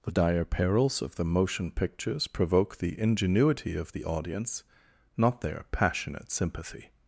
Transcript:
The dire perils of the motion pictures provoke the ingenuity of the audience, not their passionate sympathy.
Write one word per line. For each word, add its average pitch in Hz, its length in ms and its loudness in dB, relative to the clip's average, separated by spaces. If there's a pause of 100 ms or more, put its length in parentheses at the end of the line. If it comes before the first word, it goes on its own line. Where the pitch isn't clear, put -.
The - 80 -6
dire 85 360 2
perils 104 560 2
of - 140 -6
the 87 100 -2
motion 87 460 0
pictures - 560 -4
provoke 92 500 2
the 87 220 -4
ingenuity 110 760 2
of 85 160 -6
the - 140 -10
audience, 82 580 -6 (540)
not 117 240 2
their 76 300 -6
passionate - 600 -2
sympathy. - 600 -6 (160)